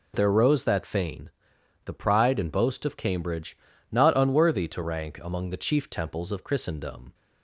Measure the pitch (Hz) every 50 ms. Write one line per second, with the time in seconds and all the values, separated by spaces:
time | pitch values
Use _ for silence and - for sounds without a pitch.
0 | _ _ - - 101 101 98 107 117 135 151 131 - 123 104 92 - - - 101
1 | 90 80 67 - 73 - _ _ _ _ _ _ _ _ _ _ _ - 82 -
2 | - 104 101 107 120 127 135 113 92 80 - 92 113 131 - - - 147 - -
3 | - 107 92 90 82 87 82 82 80 - - _ _ _ _ _ _ _ 107 117
4 | 135 160 - 135 135 135 131 147 165 170 143 107 85 80 - 92 82 82 82 80
5 | 78 78 - - - 87 90 90 92 90 90 - - - 151 147 - - - -
6 | 82 78 - 82 87 95 101 92 _ - 143 135 - - 82 76 73 71 - -
7 | 62 65 - _ _ _ _ _